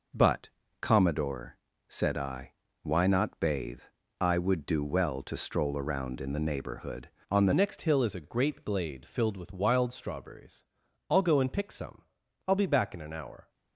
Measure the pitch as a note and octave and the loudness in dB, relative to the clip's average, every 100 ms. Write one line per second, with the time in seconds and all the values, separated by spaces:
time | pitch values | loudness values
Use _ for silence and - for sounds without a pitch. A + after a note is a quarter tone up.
0 | _ A2+ G#2+ B1 - _ _ _ - A2 | _ 4 4 4 -8 _ _ _ 2 6
1 | F2+ D2+ C#2+ C2 A#1 - _ _ _ - | 6 2 -2 -4 -10 -16 _ _ _ -2
2 | E2+ C#2 C2+ C2 C2 _ _ _ D2 D#2+ | -2 0 -6 -8 -12 _ _ _ 0 2
3 | F#2 F#2+ G#2+ _ D#2+ C#2+ A#1 B1 - _ | 4 4 0 _ -2 0 -4 -10 -18 _
4 | _ _ F2+ F2 F2 F2+ - D#2 D2 F2 | _ _ 0 2 2 -2 0 -2 2 0
5 | E2 C2+ - D#2+ - F2 D2 C#2+ C#2 C#2 | 0 -2 -6 -8 -4 -2 0 -2 -4 -4
6 | C2 B1+ C#2 D2 D#2 C#2+ B1+ A#1 D2 B1 | -4 -6 -4 -2 -2 -2 -6 -8 -8 -10
7 | B1 _ _ G2+ G2 D3 G3 - D#3 C#3+ | -12 _ _ 4 4 4 2 -2 0 2
8 | A#2 F#2 D2+ A2+ D3 - - G2 E2 C2+ | 0 -4 -6 -2 -2 -4 -4 -2 -2 -6
9 | C2 - A2 G2+ F2 F#2 G2+ B2+ B2+ - | -8 -2 0 -2 -10 -2 2 2 0 -4
10 | - D2 C2 G#1+ - - _ _ _ _ | -8 -8 -10 -18 -20 -20 _ _ _ _
11 | _ F3 F3 C#3+ C3 - - - C2+ - | _ 2 4 2 2 -2 -6 -10 -12 -12
12 | _ _ _ _ - F#3+ F#3+ C3+ G2+ F2 | _ _ _ _ -2 0 4 2 0 -6
13 | D#2 D#2+ B1+ A1 - _ _ | -8 -8 -8 -14 -20 _ _